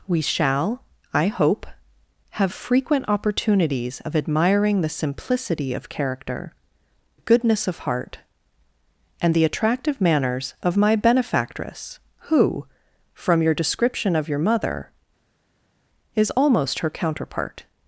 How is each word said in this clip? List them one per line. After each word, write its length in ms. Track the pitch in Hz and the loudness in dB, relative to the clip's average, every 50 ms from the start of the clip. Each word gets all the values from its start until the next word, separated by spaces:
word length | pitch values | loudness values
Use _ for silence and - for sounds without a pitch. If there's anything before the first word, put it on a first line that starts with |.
| - | -2
We 140 | - 175 160 | 0 0 0
shall, 600 | 156 - - - 160 135 135 139 151 196 247 247 _ _ _ _ _ _ - | 0 -2 -2 0 0 0 2 0 0 -2 -4 -6 _ _ _ _ _ _ -2
I 140 | 147 160 | 0 0
hope 380 | 202 - - 160 147 208 - - - - - _ _ _ _ _ _ _ _ _ _ - | 0 2 2 2 2 2 0 -6 -16 -16 -18 _ _ _ _ _ _ _ _ _ _ -2
have 180 | - 202 180 - | 0 0 0 0
frequent 500 | - - - 247 262 254 - 302 269 262 - | -8 -2 2 2 0 2 2 -2 -2 0 -2
opportunities 920 | 208 208 - 214 208 - - - 208 196 175 143 139 123 120 123 127 - - | -2 0 0 -2 -2 0 0 2 2 2 2 2 0 -4 -4 -6 -8 -8 -8
of 100 | 151 147 | -2 -2
admiring 640 | 156 147 - 151 156 165 185 202 202 208 208 208 196 | -2 0 0 0 2 2 2 2 2 2 2 2 0
the 80 | 165 | 0
simplicity 880 | 151 - - - 143 139 - - - 254 254 - - 170 - 143 131 117 | -2 -2 -4 -4 -4 -4 -6 -2 -2 -2 -2 0 -4 -4 -2 -2 -4 -4
of 160 | 139 - - | -6 -8 -10
character, 640 | - - 143 135 127 127 - - 127 135 143 156 _ _ _ _ _ _ _ _ _ _ _ _ _ | -6 -4 -4 -4 -4 -6 -6 -8 -8 -8 -8 -12 _ _ _ _ _ _ _ _ _ _ _ _ _
goodness 520 | _ _ - 226 240 233 226 220 - - | _ _ 2 2 4 4 2 0 2 0
of 120 | 196 165 - | -4 -6 -4
heart, 400 | - 151 127 123 131 - - - _ _ _ _ _ _ _ _ _ _ _ _ _ _ _ _ _ _ _ _ | -4 -4 -4 -4 -4 -8 -16 -20 _ _ _ _ _ _ _ _ _ _ _ _ _ _ _ _ _ _ _ _
and 140 | - 170 160 | 0 2 4
the 80 | 165 | 4
attractive 580 | 160 156 - - - 220 247 254 - 302 269 - | 2 2 0 -2 -2 -2 -2 0 -2 -4 -2 2
manners 540 | 190 170 160 147 135 127 123 127 - - - _ | 2 2 2 2 0 0 -2 -4 -6 -10 -14 _
of 140 | - 180 175 | -2 0 2
my 180 | 202 208 208 220 | 2 2 2 2
benefactress, 1040 | 214 208 233 240 254 - - - 135 117 - - - - - - - - - - - _ _ _ _ | 4 4 4 4 4 0 0 -2 -2 -2 -2 -8 -10 -10 -10 -10 -12 -14 -14 -16 -18 _ _ _ _
who, 460 | - - 311 294 196 117 - - - _ _ _ _ _ _ _ _ _ | -4 2 4 4 4 4 2 -4 -10 _ _ _ _ _ _ _ _ _
from 300 | _ - - - 170 165 | _ -6 0 2 2 4
your 100 | 160 160 | 4 2
description 640 | 156 - 160 - - - 233 247 - - - 202 170 | 2 0 0 -4 0 0 0 0 0 -2 -2 0 0
of 140 | 156 156 156 | 0 0 -2
your 100 | 143 147 | -2 -2
mother, 540 | 156 202 233 220 - - 71 71 - - _ _ _ _ _ _ _ _ _ _ _ _ _ _ _ _ _ _ _ _ _ _ _ _ _ | 0 0 0 0 -2 -4 -4 -6 -8 -12 _ _ _ _ _ _ _ _ _ _ _ _ _ _ _ _ _ _ _ _ _ _ _ _ _
is 160 | 220 214 208 | 0 0 2
almost 480 | - 254 277 302 240 170 135 - - - | 2 2 4 4 4 2 2 -2 -4 -4
her 100 | - 156 | -4 -4
counterpart. 760 | - - - 160 151 - 139 - - - 76 - _ - - _ _ _ _ | -4 -2 -4 -4 -2 -4 -8 -8 -6 -6 -6 -6 _ -16 -20 _ _ _ _